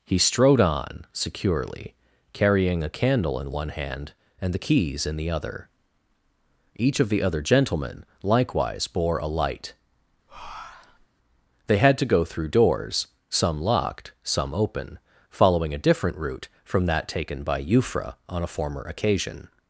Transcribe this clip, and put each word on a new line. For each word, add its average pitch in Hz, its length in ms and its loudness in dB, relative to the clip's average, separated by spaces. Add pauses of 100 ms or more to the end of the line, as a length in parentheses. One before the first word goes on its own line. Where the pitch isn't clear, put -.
He 95 120 0
strode 127 440 6
on 76 520 0
securely, 67 800 -4 (400)
carrying 92 500 2
a 73 60 -4
candle 95 500 0
in 69 120 -8
one 73 180 -4
hand, 71 440 -8 (280)
and 92 120 -2
the - 60 -2
keys 80 460 0
in 78 100 -2
the 78 140 -4
other. 57 400 -6 (1040)
Each 131 240 0
of 113 100 2
the 101 120 0
other 82 200 0
gentlemen 76 640 0 (180)
likewise 87 640 0
bore 82 320 -2
a 78 80 -4
light. 73 460 -4 (1900)
They 104 120 4
had 135 200 6
to 139 60 0
go 95 200 4
through 80 240 -4
doors, 73 580 2 (220)
some 78 320 0
locked, 92 520 -2 (100)
some 71 300 -4
open, 95 460 -4 (320)
following 85 420 4
a 73 60 -6
different - 380 0
route 71 320 -8 (160)
from 92 220 2
that 78 220 0
taken 76 340 -6
by 71 200 -2
Euphra - 520 0 (140)
on 87 140 -4
a 85 60 -4
former 71 340 -4
occasion. 98 680 -2 (200)